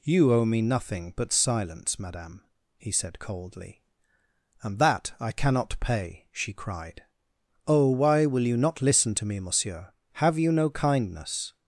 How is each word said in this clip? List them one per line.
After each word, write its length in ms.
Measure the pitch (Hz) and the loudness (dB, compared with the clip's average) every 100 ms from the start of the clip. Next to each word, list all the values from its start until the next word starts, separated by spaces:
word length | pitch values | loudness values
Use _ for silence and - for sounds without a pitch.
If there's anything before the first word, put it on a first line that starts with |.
"You 300 | - 180 139 | 4 6 6
owe 120 | 117 | 6
me 160 | 113 113 | 4 2
nothing 520 | 113 127 - 95 85 | 2 0 -2 -8 -8
but 160 | - 120 | -8 0
silence, 680 | - - 117 92 80 - - | 2 2 0 -4 -6 -8 -6
madame," 440 | 92 85 82 90 _ _ _ _ | -8 -10 -14 -16 _ _ _ _
he 120 | 110 | -4
said, 300 | - 90 - | -4 -4 -12
coldly. 640 | - 92 90 92 92 - _ _ _ _ _ _ _ _ | -10 -10 -10 -14 -16 -18 _ _ _ _ _ _ _ _
"And 180 | 113 98 | -8 2
that 340 | 156 110 - - | 2 2 -6 -8
I 120 | 117 | -6
cannot 480 | - 143 131 - - | 0 2 2 -2 -4
pay," 480 | - 113 87 85 _ | -2 -2 -4 -12 _
she 220 | - - | -10 -10
cried. 500 | 98 - 87 82 - _ _ _ _ _ _ - | -8 -10 -8 -12 -16 _ _ _ _ _ _ 0
"Oh, 220 | 151 135 | 4 4
why 360 | 127 147 151 | 4 4 4
will 220 | 151 127 120 | 2 2 2
you 80 | |
not 260 | 120 147 - | 2 0 2
listen 320 | 135 123 117 | 2 2 2
to 100 | 104 | -2
me, 140 | 104 101 | -4 -6
monsieur? 520 | 92 - 107 87 95 _ _ | -4 -4 -4 -8 -14 _ _
Have 260 | - 156 160 | 0 2 2
you 120 | 160 | 2
no 180 | 160 156 | 2 0
kindness?" 840 | - 147 139 101 80 76 - - _ | 0 2 2 0 -6 -10 -10 -10 _